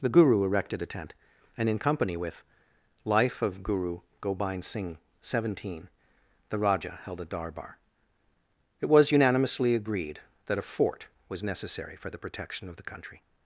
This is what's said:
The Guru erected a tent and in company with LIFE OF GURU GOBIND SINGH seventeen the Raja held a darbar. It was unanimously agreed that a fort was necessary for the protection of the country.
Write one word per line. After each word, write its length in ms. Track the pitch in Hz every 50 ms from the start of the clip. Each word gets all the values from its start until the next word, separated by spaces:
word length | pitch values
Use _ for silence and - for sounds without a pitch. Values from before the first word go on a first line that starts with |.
The 80 | 135 123
Guru 340 | 117 175 165 139 117 101 98
erected 380 | 95 98 101 - - 110 87
a 60 | 87
tent 260 | - - 98 78 - - _ _ _ _ _ _ _ _
and 100 | - 113
in 100 | 113 107
company 380 | 104 - 143 156 147 123 95 87
with 260 | 85 87 85 - - - _ _ _ _ _ _ _ _ _ _ _ _
LIFE 380 | 110 104 107 120 127 - -
OF 200 | 117 104 92 95
GURU 380 | 95 107 104 95 90 87 87 87 _ _ _ _
GOBIND 420 | - 101 95 92 101 95 95 92 87
SINGH 320 | - - 110 95 87 82 - _ _ _ _
seventeen 680 | - - - 117 110 110 101 - - 101 87 80 87 - _ _ _ _ _ _ _ _ _ _ _ _
the 80 | 110 104
Raja 420 | 104 101 98 90 - 85 82 - -
held 160 | 101 92 85
a 40 | 87
darbar. 540 | 80 - 85 82 82 78 80 - - - _ _ _ _ _ _ _ _ _ _ _ _ _ _ _ _ _ _ _ _ _
It 60 | -
was 260 | 147 151 147 147 -
unanimously 640 | 151 143 139 127 127 131 135 123 - - 127 120 120
agreed 460 | 113 104 110 107 95 80 76 76 - - _ _ _ _
that 120 | - 104 101
a 40 |
fort 440 | - - - - 143 95 - - - - _ _ _ _
was 140 | 98 85
necessary 540 | 101 104 92 - - - - - 80 78 78
for 140 | - - -
the 80 | 82 87
protection 500 | - 92 - - 85 - - - - 92
of 80 | 85
the 60 | -
country. 400 | - - - 87 - - 87 - _ _ _ _ _